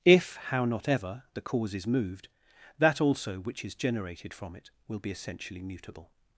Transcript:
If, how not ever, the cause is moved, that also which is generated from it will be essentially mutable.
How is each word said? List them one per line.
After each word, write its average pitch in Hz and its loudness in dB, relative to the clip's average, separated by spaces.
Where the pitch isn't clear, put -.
If, 180 8
how 127 0
not 120 0
ever, 113 0
the 107 -6
cause 110 -2
is 92 -6
moved, 107 -2
that 156 4
also 117 2
which - -10
is 101 -10
generated 101 -4
from 87 -12
it - -20
will 107 -6
be 101 -6
essentially 90 -10
mutable. 90 -12